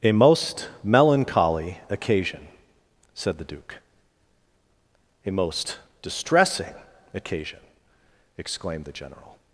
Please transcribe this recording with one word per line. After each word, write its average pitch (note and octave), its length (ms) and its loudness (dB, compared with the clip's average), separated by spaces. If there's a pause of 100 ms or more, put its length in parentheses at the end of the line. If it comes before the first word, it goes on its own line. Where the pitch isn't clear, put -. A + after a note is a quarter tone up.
"A A2 80 6
most B2+ 560 4 (180)
melancholy G2 920 2 (100)
occasion!" G2 580 -2 (680)
said E2+ 240 -6
the D#2+ 40 -12
Duke. - 360 -16 (1500)
"A G2+ 60 -4
most F#2 480 -4 (240)
distressing - 720 0 (380)
occasion!" - 480 -8 (760)
exclaimed D#2+ 500 -10
the D2 60 -16
General. - 460 -18 (140)